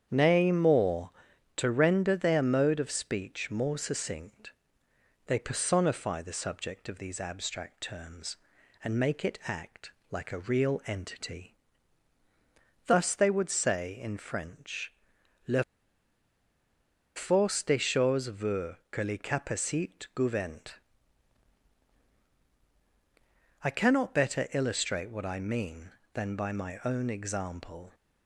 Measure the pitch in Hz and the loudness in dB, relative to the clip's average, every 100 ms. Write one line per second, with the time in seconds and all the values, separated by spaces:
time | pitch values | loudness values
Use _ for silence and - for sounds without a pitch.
0 | _ 135 156 175 180 175 165 139 95 85 | _ 4 6 8 6 6 6 8 6 0
1 | 87 - - _ _ - 127 120 160 190 | -6 -14 -20 _ _ -2 0 4 4 4
2 | 190 190 170 160 131 131 147 156 135 - | 2 2 2 4 4 4 4 2 -2 -4
3 | - 107 95 - - 107 139 147 - 143 | -4 -4 -4 -10 -6 -2 -2 -2 -4 -6
4 | - 80 90 _ - _ _ _ _ _ | -4 -8 -10 _ -20 _ _ _ _ _
5 | _ _ - 123 - 123 - 180 175 - | _ _ -2 -2 -2 -4 4 4 4 2
6 | - 85 90 - 98 85 92 92 - 92 | -4 -4 -6 -6 -6 -6 -8 -8 -10 -10
7 | 95 92 92 92 - - 85 _ - 90 | -10 -6 -8 -6 -8 -6 -10 _ -12 -12
8 | 82 87 - - _ _ _ _ 113 113 | -12 -12 -12 -14 _ _ _ _ -2 2
9 | 131 151 - - - 87 87 - - _ | 2 0 -4 -4 -6 -6 -8 -18 -20 _
10 | _ 87 - 92 95 127 135 139 - 101 | _ -8 -6 -8 0 2 2 0 -4 -6
11 | 90 - - - - _ _ _ _ _ | -6 -12 -12 -12 -14 _ _ _ _ _
12 | _ _ _ _ _ _ _ _ - 180 | _ _ _ _ _ _ _ _ 4 4
13 | - - 202 196 185 - 127 92 90 104 | 4 4 4 4 0 0 2 0 -4 -6
14 | 117 101 - 101 82 90 - - - _ | -6 -6 -4 -6 -6 -14 -12 -10 -12 _
15 | _ _ _ _ - 127 - _ _ _ | _ _ _ _ -2 0 0 _ _ _
16 | _ _ _ _ _ _ _ _ _ _ | _ _ _ _ _ _ _ _ _ _
17 | _ - - 185 202 - - 139 - 135 | _ -12 2 4 4 0 0 2 2 2
18 | 127 135 123 101 107 98 85 82 _ - | 4 2 -2 -4 -2 0 -4 -10 _ -4
19 | 104 104 - 139 - 110 - 151 180 _ | -4 -4 -2 -4 -2 -6 -2 -4 -4 _
20 | - - 127 113 90 78 - - _ _ | -10 -2 0 0 -4 -8 -16 -20 _ _
21 | _ _ _ _ _ _ _ _ _ _ | _ _ _ _ _ _ _ _ _ _
22 | _ _ _ _ _ _ _ _ _ _ | _ _ _ _ _ _ _ _ _ _
23 | _ _ _ _ _ _ 143 - 226 269 | _ _ _ _ _ _ -4 2 4 4
24 | 240 151 131 - - 143 131 101 - 92 | 2 2 2 0 -2 0 0 -2 -2 -4
25 | 98 110 95 95 98 120 92 82 85 - | -4 -6 -4 -4 -2 -2 -4 -8 -16 -20
26 | _ - 101 101 101 101 92 92 123 127 | _ -6 -4 -2 -2 -2 -6 -4 -4 -2
27 | 123 104 101 98 92 87 87 85 90 _ | -2 -4 -4 -4 -4 -8 -12 -14 -16 _
28 | _ _ | _ _